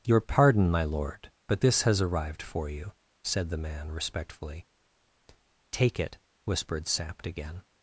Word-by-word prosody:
"Your 115 -2 +6
pardon, 110 -5 +6
my 85 -1 +2
lord, 75 -2 -5 0.2
but 105 - 0
this 130 -2 +6
has 105 -4 +3
arrived 80 -4 -2
for 80 -3 -6
you," 75 0 -10 0.3
said 90 -4 -1
the 85 - -4
man 75 -1 -8
respectfully. 80 0 -7 1.1
"Take 125 -2 +2
it," - - -4 0.3
whispered 80 -1 -3
Sapt - - -2
again. 80 +5 -10
80 Hz, 145 wpm, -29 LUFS, 75-100 Hz, 1.1 s, Your